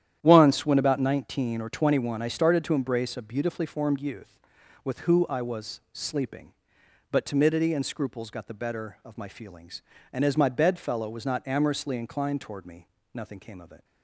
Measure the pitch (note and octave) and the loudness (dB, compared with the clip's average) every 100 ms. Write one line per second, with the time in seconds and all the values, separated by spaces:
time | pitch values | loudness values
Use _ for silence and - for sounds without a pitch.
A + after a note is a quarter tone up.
0 | _ _ D3+ E3+ D3 - D3+ C#3 C3+ C3 | _ _ 10 10 10 4 2 4 4 2
1 | C3 C#3 A2+ - A#2+ A2+ A2 - D3+ C#3+ | 0 0 -4 -4 -2 -4 -6 0 2 2
2 | A#2+ A2+ A#2 - E3 F3 D#3+ D3 B2+ B2 | 0 -4 -6 2 2 2 2 -2 0 -2
3 | B2 - A2 B2+ E3+ - D#3+ - D3 C#3 | -2 -8 -6 -4 -4 -4 -8 -4 -2 -2
4 | C#3+ G2+ - _ _ _ - - C3+ - | -4 -8 -16 _ _ _ -20 -10 -8 -4
5 | - F3 F3 C3 A#2+ A2+ A2 - _ - | 2 2 2 -2 -4 -8 -10 -16 _ -12
6 | - D3+ C3 - D2 _ _ _ _ _ | -6 -4 -4 -8 -18 _ _ _ _ _
7 | _ C#3 - C#3+ D3+ D#3+ E3 D3+ C3+ - | _ -2 0 2 4 2 0 -2 -4 -4
8 | C3+ A#2+ A2+ A#2 - G#2 A#2+ A2+ G#2+ - | -6 -4 -10 -10 -12 -8 -6 -6 -10 -14
9 | B2 A2 G2+ - G#2+ F2 E2+ - _ - | -16 -12 -12 -12 -16 -16 -18 -18 _ -20
10 | _ D#3+ D3 C#3+ C3+ B2 E3 F3+ - A#2 | _ 0 0 4 2 4 0 0 -6 -4
11 | G#2+ A2+ C3 B2+ - C3+ D3 C#3+ - B2 | -6 -6 -4 -4 -2 0 0 -2 -6 -6
12 | A#2 - C#3+ C#3+ - G2 F2 E2+ - _ | -6 -6 -4 -6 -8 -12 -12 -18 -20 _
13 | _ A#2+ G#2+ G2 - F#2+ E2 E2 _ _ | _ -12 -12 -12 -14 -16 -16 -20 _ _